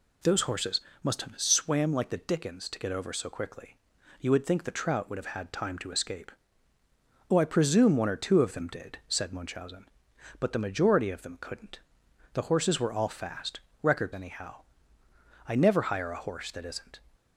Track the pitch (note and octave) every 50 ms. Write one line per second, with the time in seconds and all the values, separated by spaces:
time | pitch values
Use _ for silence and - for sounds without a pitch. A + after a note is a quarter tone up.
0 | _ _ _ _ - E3 G3 F#3+ - - A2+ - - - - - _ - - _
1 | - C#3 B2 - - - A2 - - - - - - - D3+ D3 D3+ D#3+ D3+ B2+
2 | A#2 - A2 F#2 - - F3 D#3+ - F#2+ E2+ F#2 - - - - - F#2+ F#2 F#2+
3 | F#2 F#2 F#2 - - F2+ - - G#2+ - - - - - - _ _ _ _ _
4 | _ - - _ - B2+ C3+ C#3 C3+ - F3 E3+ - B2+ - - - E3+ D3 A2
5 | - - G2+ F#2+ - - - F#2+ F2 - - - G#2+ G2 F#2 F2 - F#2+ E2+ -
6 | - - F#2+ F2 - - - _ _ _ _ _ _ _ _ _ _ _ _ _
7 | _ _ _ _ _ _ F#3+ F3+ D#3+ D#3 - E3+ D3+ C#3 D3+ A3 B3+ A3+ D#3 B2
8 | A2 G#2+ F#2+ - - - G3 F3 B2+ G2 - - F2 E2+ - E2+ - - - -
9 | _ _ - - G2+ F2 F#2 F2+ F2 E2+ - F2+ F2+ F2 F2+ F#2+ G2+ _ _ _
10 | _ _ _ _ - - - - C3 B2 - A#2 G#2+ G2+ G2 - E3 A3 G#3+ D#3+
11 | A2+ G2 F2+ - - F2 F2 - - - - - - - - - _ _ _ _
12 | _ _ _ _ - _ _ B2+ G#2+ - E3 E3 D#3+ F#3+ E3+ - B2 A2 A2 G#2+
13 | G#2+ G#2 - - - F2 - - - - - - _ _ _ _ - D#3 C#3 -
14 | A2 F2+ - F#2+ F#2 F2+ - - F#2 - - - - _ _ _ _ _ - _
15 | _ _ _ _ _ _ - - - - A#2 B2 D#3+ G#3+ G#3 E3+ - - G2+ F#2+
16 | F2+ E2+ F2 - - G#2+ F2+ E2+ - - - F2 E2+ E2+ - - - - - -
17 | _ _ _ _ _ _ _